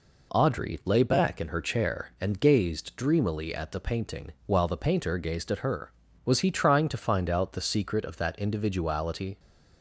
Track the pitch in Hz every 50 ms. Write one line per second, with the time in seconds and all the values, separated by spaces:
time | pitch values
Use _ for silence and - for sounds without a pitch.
0 | _ _ _ _ _ _ - 107 135 156 120 - - - - - _ 92 98 120
1 | 127 - - - 170 - - - 82 - - 85 - - - 120 107 85 - -
2 | - - _ _ 92 101 101 95 - 147 147 120 92 85 80 - - - _ -
3 | 120 143 160 170 120 87 78 78 80 80 - - - - - 92 - - 120 117
4 | 107 - - 69 - - - _ _ - 101 90 87 82 87 - - 151 185 180
5 | - 85 87 90 80 82 82 85 - - 104 - - 135 113 71 - - _ _
6 | _ _ _ _ _ 123 127 - - 190 - - - 156 143 143 160 151 - 117
7 | - - 107 95 87 85 85 87 95 - - 95 - - - 107 98 - - 107
8 | - 71 85 - 85 85 - - 101 104 104 104 104 104 92 92 82 78 76 78
9 | 80 82 80 - 98 95 98 _ _ _ _ _ _ _ - _